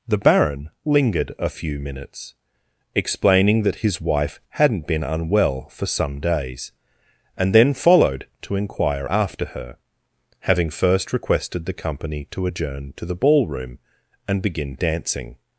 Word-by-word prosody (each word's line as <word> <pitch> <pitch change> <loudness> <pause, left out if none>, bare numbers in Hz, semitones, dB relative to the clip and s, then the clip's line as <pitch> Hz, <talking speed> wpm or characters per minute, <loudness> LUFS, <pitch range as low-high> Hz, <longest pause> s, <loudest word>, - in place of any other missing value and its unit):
The 105 -2 +2
Baron 75 -7 +3
lingered 145 - +2
a - - -1
few 75 -3 -6
minutes, 70 -1 -10 0.6
explaining 100 +3 +4
that 100 -2 +1
his 105 -7 -1
wife 75 -3 -1
hadn't 115 - +1
been 80 -1 -1
unwell 80 -2 0
for - - -6
some 70 0 -2
days, 70 -7 -3 0.7
and 95 +2 0
then 120 +6 +8
followed 130 - +4
to 100 - -5
inquire 75 -8 -2
after - - -1
her, - - -11 0.6
having 85 -4 +1
first 95 +4 +1
requested 85 -2 -1
the 95 - -3
company 75 -3 -6
to 95 -1 -3
adjourn 70 -6 -5
to - - -8
the 90 +1 -4
ball 140 - +4
room 65 -1 -8 0.5
and 100 -1 -1
begin 75 -9 -3
dancing. 80 +2 -3
85 Hz, 140 wpm, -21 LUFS, 70-100 Hz, 0.7 s, then